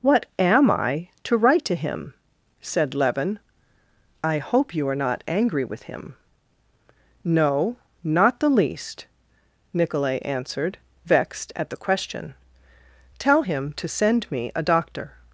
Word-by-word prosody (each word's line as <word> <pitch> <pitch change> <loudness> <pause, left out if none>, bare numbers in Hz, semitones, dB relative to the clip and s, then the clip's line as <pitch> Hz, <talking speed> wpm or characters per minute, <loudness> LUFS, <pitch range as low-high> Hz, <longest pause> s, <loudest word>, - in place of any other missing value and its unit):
"What 275 +3 +4
am 240 +10 +6
I 150 +8 -1 0.2
to 235 - +3
write 265 +9 +5
to - - 0
him?" - - -6 0.5
said 150 -6 -1
Levin. 140 - 0 0.8
"I 160 -1 +1
hope 250 - 0
you 150 -4 -1
are 135 - -1
not 130 -3 -2
angry 185 - +1
with 120 - -9
him?" - - -13 1.1
"No, 160 - +2 0.3
not 185 +10 +4
the 300 - +3
least!" 275 - 0 0.7
Nikolay 145 -6 0
answered, 140 +6 -4 0.3
vexed - - +1
at - - -5
the - - -7
question. 190 0 -3 0.8
"Tell 280 +3 +5
him 150 - -3
to 170 - -6
send 215 +5 +1
me 120 -3 -4
a 165 - -1
doctor." 165 - 0
165 Hz, 135 wpm, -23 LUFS, 140-225 Hz, 1.1 s, am